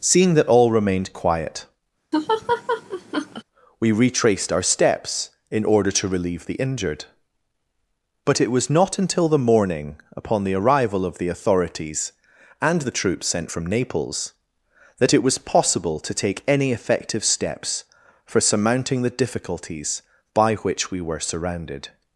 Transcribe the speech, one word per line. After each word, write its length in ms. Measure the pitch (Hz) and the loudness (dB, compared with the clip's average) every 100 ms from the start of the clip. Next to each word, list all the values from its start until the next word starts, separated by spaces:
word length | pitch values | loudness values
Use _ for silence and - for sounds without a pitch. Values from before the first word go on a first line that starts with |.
Seeing 300 | - 180 185 | 4 4 6
that 140 | 156 - | 4 6
all 240 | 120 120 | 6 6
remained 420 | 113 104 95 95 | 4 2 0 -2
quiet, 540 | - 90 82 76 - - _ _ _ _ 311 311 440 - 466 - 453 - 370 - 302 - - _ _ _ _ | -4 -2 0 -4 -10 -16 _ _ _ _ -4 0 -2 0 -4 -2 -6 -6 -14 -8 -8 -8 -14 _ _ _ _
we 120 | 113 | 0
retraced 600 | 107 123 - 117 95 - | 4 2 4 2 0 -2
our 120 | 82 | -2
steps 680 | 92 - 160 - - - - _ _ | 0 2 2 2 -4 -8 -10 _ _
in 140 | 110 | -2
order 260 | 104 107 98 | 2 4 2
to 180 | - 98 | 0 -2
relieve 380 | 92 87 85 - | -2 -2 -6 -8
the 80 | |
injured. 500 | 87 131 131 92 76 - _ _ _ _ _ _ _ _ _ _ _ | -4 -4 -2 -4 -6 -12 _ _ _ _ _ _ _ _ _ _ _
But 160 | - 135 | 0 2
it 100 | 117 | 2
was 200 | 123 - | 0 2
not 280 | 151 190 - | 2 2 0
until 300 | 185 - 165 | -2 0 2
the 180 | 151 120 | 2 4
morning, 540 | 113 98 78 73 78 _ - | 4 4 -2 -8 -14 _ -16
upon 280 | - 110 | -4 -2
the 100 | 98 | 0
arrival 500 | 95 110 143 117 98 | 0 2 2 2 -2
of 140 | 90 - | -4 -4
the 100 | 87 | -6
authorities 880 | 85 - 92 87 - 78 76 - _ _ _ - _ | -2 2 2 0 -6 -8 -8 -10 _ _ _ -20 _
and 200 | 147 175 | 0 0
the 180 | 123 - | -2 -2
troops 280 | 101 80 | -2 -2
sent 260 | - 90 78 | -4 -4 -6
from 160 | - | -6
Naples, 680 | 85 110 127 85 64 - - _ _ _ _ _ - _ | -4 -2 -2 -4 -4 -8 -10 _ _ _ _ _ -20 _
that 140 | 123 | 4
it 100 | 143 | 4
was 160 | 127 - | 2 -2
possible 640 | - 175 - - 87 78 | 2 2 2 -2 -2 -4
to 120 | - | -6
take 300 | - 101 95 - | -2 -2 -2 0
any 240 | 139 135 | 0 0
effective 500 | 117 - 117 - 110 | -2 0 -2 0 -4
steps 640 | - - 87 - - - - _ _ _ | -2 -2 -4 -6 -8 -10 -12 _ _ _
for 160 | _ 113 | _ 2
surmounting 640 | - 104 107 127 127 131 | 2 2 2 0 0 -2
the 140 | 123 123 | -2 -2
difficulties 840 | 123 - - 85 - 78 73 - _ _ _ | -4 -4 -8 -8 -8 -8 -8 -8 _ _ _
by 220 | 107 110 | 2 2
which 360 | 107 98 - - | 2 -2 -4 -4
we 100 | 92 | -6
were 200 | 82 78 | -6 -6
surrounded. 680 | - 85 87 87 76 69 - _ _ | -6 -6 -4 -6 -8 -12 -14 _ _